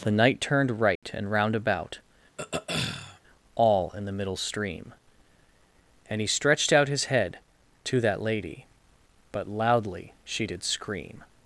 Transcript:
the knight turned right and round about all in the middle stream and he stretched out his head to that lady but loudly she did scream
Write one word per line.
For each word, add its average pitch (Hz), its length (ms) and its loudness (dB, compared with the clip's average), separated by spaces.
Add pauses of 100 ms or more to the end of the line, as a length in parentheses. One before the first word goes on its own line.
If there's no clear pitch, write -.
the 107 100 0
knight 110 300 4
turned 131 400 0
right 101 340 2
and 101 160 -4
round 107 260 2
about 104 420 -2 (1600)
all 101 420 4
in 101 60 -8
the 98 80 -6
middle 95 240 -4
stream - 580 -6 (1120)
and 107 140 -2
he 104 60 0
stretched - 440 2
out 143 160 6
his 139 180 -2
head 110 320 2 (480)
to 127 160 2
that 104 200 2
lady 107 460 -4 (640)
but 98 160 -4
loudly 104 680 0 (100)
she - 220 -4
did 92 220 -6
scream - 580 -6 (220)